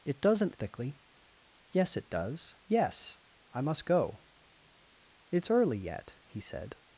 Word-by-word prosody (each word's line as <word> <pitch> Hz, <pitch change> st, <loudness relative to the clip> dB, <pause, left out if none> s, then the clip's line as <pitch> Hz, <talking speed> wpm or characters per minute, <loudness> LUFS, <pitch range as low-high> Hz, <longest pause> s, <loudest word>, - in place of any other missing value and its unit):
"It 140 Hz, -1 st, -3 dB
doesn't 210 Hz, +1 st, +5 dB
thickly. 120 Hz, +6 st, -7 dB, 0.7 s
"Yes 185 Hz, -1 st, +4 dB
it -, -, -5 dB
does, 150 Hz, +8 st, -4 dB
yes! 230 Hz, +1 st, +2 dB, 0.4 s
I 125 Hz, -, -3 dB
must 150 Hz, +2 st, 0 dB
go!" 175 Hz, 0 st, +3 dB, 1.1 s
"It's 175 Hz, +5 st, +2 dB
early 235 Hz, -, +5 dB
yet," 85 Hz, -3 st, -9 dB
he -, -, -10 dB
said. -, -, -7 dB
170 Hz, 130 wpm, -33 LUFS, 130-200 Hz, 1.1 s, doesn't